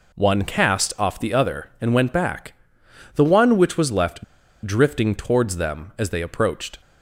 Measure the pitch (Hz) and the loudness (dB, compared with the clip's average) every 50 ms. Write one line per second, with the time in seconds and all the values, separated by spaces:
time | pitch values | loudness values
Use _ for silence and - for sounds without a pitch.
0 | _ _ _ - 98 98 98 101 95 - - - 190 113 95 95 - - - - | _ _ _ 0 2 2 2 2 0 -2 0 0 2 2 2 0 -2 -6 -2 -2
1 | 104 92 - - 139 110 104 127 135 92 71 73 - - _ _ 113 117 120 123 | -2 -4 -2 -4 -6 -2 0 0 0 0 -4 -8 -12 -16 _ _ -2 0 2 2
2 | 127 123 - 175 180 113 - - - - _ _ _ _ _ _ _ _ - - | 2 2 0 -2 -2 -2 -6 -8 -14 -20 _ _ _ _ _ _ _ _ -20 -20
3 | - - _ - 147 156 180 208 240 247 233 196 180 170 - - 160 135 107 95 | -20 -8 _ 2 4 4 6 4 6 4 4 4 2 2 2 -2 -2 0 0 0
4 | 87 82 - - - _ _ _ _ _ _ _ - 95 98 110 143 139 - - | 0 0 -2 -10 -20 _ _ _ _ _ _ _ -8 -4 2 2 2 2 2 0
5 | 113 107 101 - - - 117 123 120 98 92 87 82 78 73 78 78 92 - - | 0 0 -2 -4 -2 0 2 2 2 0 -2 -4 -4 -4 -4 -8 -12 -14 -6 -6
6 | 110 92 - 85 82 85 - - 113 95 76 - - - - - _ _ _ _ | -6 -4 -4 -4 -6 -6 -2 -2 -2 -2 -2 -6 -12 -14 -14 -18 _ _ _ _